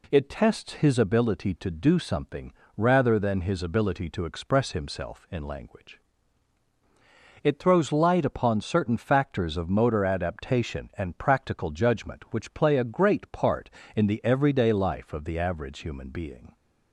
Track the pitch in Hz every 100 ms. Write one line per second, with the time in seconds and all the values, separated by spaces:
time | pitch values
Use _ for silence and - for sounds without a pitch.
0 | - 143 139 - 220 214 - - 151 123
1 | 98 117 117 92 101 90 98 80 131 175
2 | - 82 69 71 65 _ _ - 113 131
3 | 120 110 101 98 87 92 87 110 104 87
4 | 85 - 82 - - 135 - 82 73 -
5 | 64 - _ 87 71 71 62 - - -
6 | _ _ _ _ _ _ _ _ _ _
7 | _ _ - - 151 147 180 180 143 151
8 | 165 180 143 - 120 107 - 170 139 113
9 | - 139 135 - 85 80 82 101 120 110
10 | 95 95 85 - - 123 113 76 62 -
11 | 92 - - 135 - - 85 76 120 117
12 | - - - 113 - - 156 143 120 110
13 | 202 160 - - 127 76 - - - -
14 | 104 110 113 131 147 135 113 104 95 71
15 | - 80 76 82 87 85 69 69 82 67
16 | 65 87 78 62 - _ _ _ _